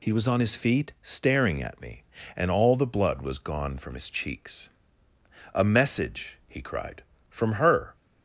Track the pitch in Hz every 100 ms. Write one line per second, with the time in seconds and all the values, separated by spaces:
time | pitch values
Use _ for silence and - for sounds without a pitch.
0 | - 110 110 120 117 - 117 127 151 -
1 | - - 135 135 117 71 60 - - -
2 | _ - - - 90 92 117 127 131 107
3 | 92 64 67 65 - 76 71 65 71 62
4 | - - - 62 - - - _ _ _
5 | _ _ _ - - - 101 113 139 -
6 | 64 - - - _ - 64 57 - -
7 | _ _ _ - 110 104 160 151 - _
8 | _ _